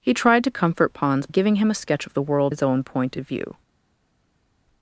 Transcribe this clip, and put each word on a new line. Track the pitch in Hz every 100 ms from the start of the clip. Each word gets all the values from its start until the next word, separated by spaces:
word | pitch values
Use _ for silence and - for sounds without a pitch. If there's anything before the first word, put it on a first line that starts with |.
He | -
tried | 240 240 233
to | 247
comfort | - 170 170 170
Pons | - 143 135 -
giving | - 202 208
him | 214
a |
sketch | 208 - 147 -
of |
the | -
world | 143 143 143
his | 151
own | 139 131
point | 131 135 127 -
of | 135
view. | 135 - - _ _ _ _ _ _ _ _ _ _ _ _